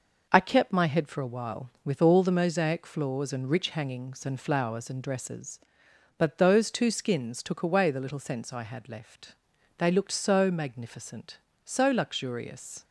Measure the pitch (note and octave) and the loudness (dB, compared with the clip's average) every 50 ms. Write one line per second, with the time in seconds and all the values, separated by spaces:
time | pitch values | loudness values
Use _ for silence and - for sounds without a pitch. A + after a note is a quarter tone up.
0 | _ _ _ _ _ _ - F#3 - - - C4 - _ - F3+ E3+ D#3 B2+ E3+ | _ _ _ _ _ _ 6 6 6 6 4 4 4 _ 2 2 2 2 2 0
1 | D3+ - - D3+ C3+ B2 A#2+ B2 A#2+ A#2 G#2+ - B2+ B2 _ _ _ D3 C3+ - | -2 -2 -8 -8 -8 -6 -8 -8 -8 -8 -8 -8 -10 -14 _ _ _ -6 2 6
2 | E3+ E3 F3 F#3+ F#3 F#3 F#3 F3 F3 F3 D#3 F3 D#3+ D#3 E3 - - - - D#3 | 8 8 8 8 6 4 2 2 2 0 0 0 0 0 -2 -4 -8 -10 -6 -4
3 | D3 C3+ C3 C3+ C#3+ C3 C#3 C3 C3 C3 D3+ F3+ - - - D#3+ D3 C3+ B2+ B2 | -4 -2 -2 -4 -4 -4 -4 -6 -2 0 0 0 0 -4 -6 -6 -6 -6 -6 -8
4 | B2+ C3 C3 - - C#3 C3+ B2 - - D3 C#3 B2+ A2+ A2+ A#2 A#2 - C3+ C3 | -10 -12 -14 -10 -8 -8 -8 -6 -4 -2 -2 0 0 -2 -6 -8 -8 -8 -10 -8
5 | B2 C#3+ C3 A#2+ - - A#2 A2+ B2+ - - _ _ _ _ _ _ _ _ _ | -6 -6 -8 -8 -8 -12 -12 -12 -14 -16 -18 _ _ _ _ _ _ _ _ _
6 | _ _ _ _ E3 D#3 _ - F#3 F3+ G3 A3+ G#3+ - - - A#3+ A#3 - - | _ _ _ _ -2 -2 _ 4 4 6 6 4 2 0 -2 0 0 0 0 -2
7 | - - F#3+ D3 B2 A2+ A#2+ - - - E3+ - - E3+ E3+ G3 G3 E3 C3 C3+ | -2 -2 -2 -2 -2 -6 -10 -10 -8 -8 -6 -4 -2 0 2 2 2 2 0 -2
8 | C3 B2+ C#3+ C#3+ - - C#3+ A#2 A2+ - B2+ A#2+ A2+ G#2 A#2+ A2+ G#2+ - A#2 G#2+ | -6 -8 -8 -10 -8 -8 -8 -8 -8 -10 -10 -10 -10 -10 -12 -14 -12 -12 -14 -14
9 | A2+ - - _ - - - _ _ _ _ _ _ _ _ - F3 F3 F3+ G3 | -14 -18 -20 _ -20 -20 -20 _ _ _ _ _ _ _ _ 0 0 2 2 2
10 | F#3+ - - - - - G3 F#3+ F#3+ F#3+ F3+ E3 D3+ C3+ A2+ B2 A#2 - - - | 0 0 -8 -4 0 2 4 4 4 2 0 -2 -4 -6 -8 -10 -12 -12 -12 -16
11 | - - - A2 - - - _ _ _ _ _ _ - - - C4 C#4 C4 G#3 | -14 -14 -14 -14 -14 -16 -20 _ _ _ _ _ _ -8 -2 0 2 2 2 0
12 | D3+ - - - - B2+ A#2+ A#2+ A#2 - - - - - - - _ _ | -2 -2 -4 -6 -6 -6 -6 -6 -8 -10 -12 -14 -16 -16 -18 -18 _ _